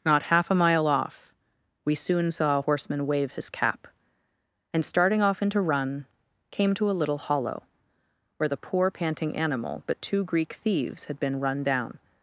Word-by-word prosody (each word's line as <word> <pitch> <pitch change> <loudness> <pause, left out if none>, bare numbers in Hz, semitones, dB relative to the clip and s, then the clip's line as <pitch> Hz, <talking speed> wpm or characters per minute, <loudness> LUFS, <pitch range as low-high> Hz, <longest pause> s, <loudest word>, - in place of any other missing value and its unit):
Not 150 -2 +5
half 170 0 +3
a 195 - +4
mile 165 -3 +5
off 140 -3 -1 0.5
we 150 0 +1
soon 170 +2 0
saw 150 -3 +2
a - - +2
horseman 145 0 -1
wave 145 -2 0
his - - -8
cap; - - -1 0.9
and 160 -1 +1
starting 190 +6 +3
off 200 0 +3
into 205 0 +2
run, 140 -4 -1 0.5
came 200 -1 +2
to 210 +1 +1
a - - +2
little 150 -5 0
hollow, 145 -4 -2 0.7
where 155 0 +1
the 140 - -2
poor 185 +4 0
panting 160 -3 -3
animal 145 -7 -2
but - - -3
two 200 0 0
Greek 165 -3 -1
thieves 215 -5 -2
had 145 -1 -8
been 135 -1 -1
run 135 +1 -1
down. 130 -4 -1
155 Hz, 175 wpm, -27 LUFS, 140-180 Hz, 0.9 s, Not